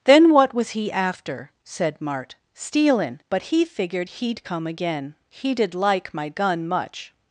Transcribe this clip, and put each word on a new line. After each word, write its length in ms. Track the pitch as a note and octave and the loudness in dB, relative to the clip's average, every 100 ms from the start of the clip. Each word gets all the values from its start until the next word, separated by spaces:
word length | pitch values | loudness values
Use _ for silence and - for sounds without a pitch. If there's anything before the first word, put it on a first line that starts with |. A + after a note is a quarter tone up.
"Then 260 | - D4 E4 | 8 8 10
what 200 | D4 C4 | 6 4
was 160 | A#3 A3+ | 0 -4
he 200 | A3 G#3+ | -6 -4
after?" 600 | F#3+ F#3 F3+ - B2+ C3+ _ | -2 -4 -6 -12 -12 -14 _
said 380 | - - E3 D3 | -20 -4 -4 -4
Mart. 340 | D3+ C#3 B2+ - _ | -8 -8 -10 -20 _
"Stealin'. 680 | _ - D4+ D4+ A#3+ C#3+ C3 _ | _ -4 2 2 2 -2 -8 _
But 140 | F#3+ | -6
he 220 | - D#4+ | -2 -2
figured 440 | E4 - F3+ F#3 F3+ | 0 -2 -4 -4 -8
he'd 380 | - A#3 A3 | -6 -6 -6
come 240 | - E3+ D#3+ | -8 -6 -6
again." 480 | E3 F3 D3+ C#3 - _ | -6 -4 -4 -8 -16 _
"He 240 | - C4+ | -8 -4
did 180 | B3 G3+ | -2 -2
like 400 | F3+ G3+ F#3+ - | 0 0 -2 -4
my 160 | D3+ D3+ | -10 -10
gun 380 | - G3 E3+ E3 | -4 -2 -2 -4
much." 480 | F3+ - - - _ _ | -4 -6 -14 -20 _ _